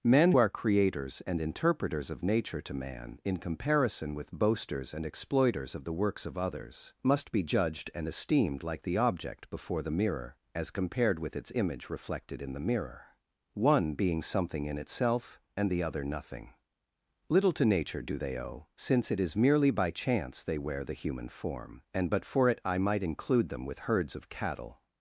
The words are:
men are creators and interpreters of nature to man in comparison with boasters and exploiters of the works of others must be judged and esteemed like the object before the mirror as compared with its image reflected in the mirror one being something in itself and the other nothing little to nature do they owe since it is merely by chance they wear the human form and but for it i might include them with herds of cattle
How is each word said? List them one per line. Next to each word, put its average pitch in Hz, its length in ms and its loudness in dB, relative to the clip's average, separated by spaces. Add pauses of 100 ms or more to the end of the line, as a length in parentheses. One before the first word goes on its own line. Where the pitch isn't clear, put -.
men 143 340 8
are 113 140 6
creators 95 720 2
and 87 180 -2
interpreters 80 720 -2
of 73 120 -6
nature 82 380 0
to 69 140 -10
man 62 500 -8
in 92 140 0
comparison 101 760 0
with 73 160 -8
boasters 78 640 0
and 78 140 -6
exploiters 98 680 0
of 71 100 -8
the 82 100 -4
works 95 320 -2
of 71 100 -6
others 73 560 -6 (100)
must 139 280 2
be 101 120 2
judged 85 520 0
and 80 120 -4
esteemed 80 560 0
like 80 200 -4
the 90 160 0
object 87 500 -2
before 80 320 -4
the 76 100 -4
mirror 78 460 -2 (180)
as 82 160 -4
compared 95 480 0
with 78 160 -4
its - 200 -6
image 87 340 -2
reflected 76 540 -6
in 67 100 -6
the 69 80 -6
mirror 85 460 -2 (480)
one 104 400 4
being 82 260 2
something 80 460 -2
in 73 100 -4
itself 117 640 -2 (160)
and 104 140 2
the 87 120 2
other 76 220 -2
nothing 67 480 -6 (800)
little 185 220 4
to 147 120 2
nature 82 380 2
do 69 160 -4
they 67 220 -4
owe 60 280 -8 (100)
since 123 340 2
it 95 100 0
is 82 160 0
merely 139 340 6
by 90 200 0
chance 82 520 -2
they 80 160 -2
wear 69 240 -4
the 67 180 -8
human 62 280 -4
form 62 540 -8 (120)
and 90 160 0
but 101 140 0
for 131 240 4
it 117 160 2
i 92 140 0
might 101 240 2
include 90 480 2
them 65 140 -6
with 67 220 -8
herds 92 300 0
of - 120 -12
cattle 69 540 -6 (180)